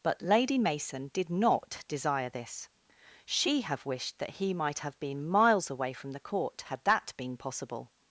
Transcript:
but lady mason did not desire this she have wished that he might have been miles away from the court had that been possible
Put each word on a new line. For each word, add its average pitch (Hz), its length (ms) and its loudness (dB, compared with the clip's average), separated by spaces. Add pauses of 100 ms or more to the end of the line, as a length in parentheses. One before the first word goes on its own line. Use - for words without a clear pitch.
but - 180 0
lady 240 360 4
mason 151 560 -2
did 180 160 -2
not 180 580 2
desire 139 420 0
this - 400 -10 (560)
she 277 360 0
have 151 240 -2
wished - 340 -6
that - 120 -4
he 190 220 -2
might 151 260 0
have 143 200 -6
been 143 280 -4
miles 202 420 6
away 131 240 -2
from 139 180 -10
the 139 80 -8
court 170 480 -4
had - 180 -6
that - 320 2
been 127 200 -6
possible 123 540 -8 (180)